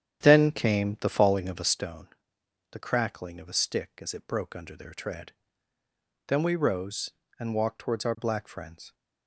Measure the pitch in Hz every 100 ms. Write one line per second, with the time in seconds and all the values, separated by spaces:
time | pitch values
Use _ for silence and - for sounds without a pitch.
0 | _ _ 151 151 151 - 113 104 101 104
1 | 104 - 101 98 92 87 85 - 90 82
2 | - _ _ _ _ _ _ 110 - 123
3 | 113 - 87 87 85 - - 110 87 -
4 | 87 - - 113 90 90 85 78 - -
5 | 107 82 - _ _ _ _ _ _ _
6 | _ _ - 139 170 175 139 92 95 -
7 | - _ _ _ 113 110 110 - - 113
8 | 120 113 117 107 - - 80 80 - _
9 | _ _